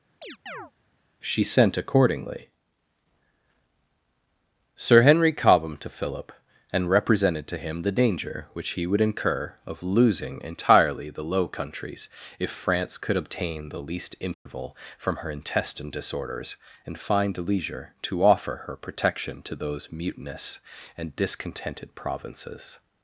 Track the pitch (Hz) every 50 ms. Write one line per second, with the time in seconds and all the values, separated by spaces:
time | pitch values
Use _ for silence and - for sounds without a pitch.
0 | _ _ _ _ - 415 269 _ _ 762 605 466 370 285 _ _ _ _ _ _
1 | _ _ _ _ - - - - 104 - - 131 117 101 - 90 87 - - 131
2 | 131 113 80 69 58 - - - - _ _ _ _ _ _ _ _ _ _ _
3 | _ _ _ _ _ _ _ _ _ _ _ _ _ _ _ _ _ _ _ _
4 | _ _ _ _ _ _ _ _ _ _ _ _ _ _ _ - - - 120 117
5 | 117 139 156 170 165 160 151 - - 113 92 85 80 80 78 - - - - -
6 | - 73 - - - - - _ _ _ _ _ _ _ - 92 90 87 92 104
7 | - - 113 101 101 90 82 78 73 - 90 80 82 80 78 85 85 101 95 120
8 | 127 117 92 80 - 67 65 - 78 - _ 85 82 - - 90 85 87 98 -
9 | 110 107 104 - - 90 73 67 - - - _ _ - 82 - - 90 95 113
10 | 123 117 95 - - 67 67 - - 78 82 - - - 113 101 82 76 71 64
11 | 71 76 71 - 78 78 92 95 90 82 - - 78 - - - - - 76 -
12 | - - - - - - - _ 92 90 - - - - 90 90 90 - - -
13 | - - 101 92 76 - - - 90 85 80 78 76 73 - 87 85 - 87 87
14 | - - - _ - 92 82 _ _ - - 65 64 65 _ - - - - _
15 | - 95 85 - - 80 76 73 73 - - 101 92 - - - 73 73 73 76
16 | - - - 71 69 62 62 62 - - - _ - - - _ _ - 82 -
17 | - - 104 101 101 101 92 92 87 90 101 95 82 - - 64 - - _ _
18 | - - 98 87 92 104 98 - - - 62 - - - - - - - - -
19 | - 92 - - - - - 69 - - 82 73 76 73 73 71 - - - 80
20 | 85 87 - - 67 71 69 - - - - - _ - - - - - - -
21 | 82 80 - - 98 90 - - - 85 78 - - 80 73 - - - _ -
22 | - - 69 67 - 58 - - - - - - - - - - _ _ _ _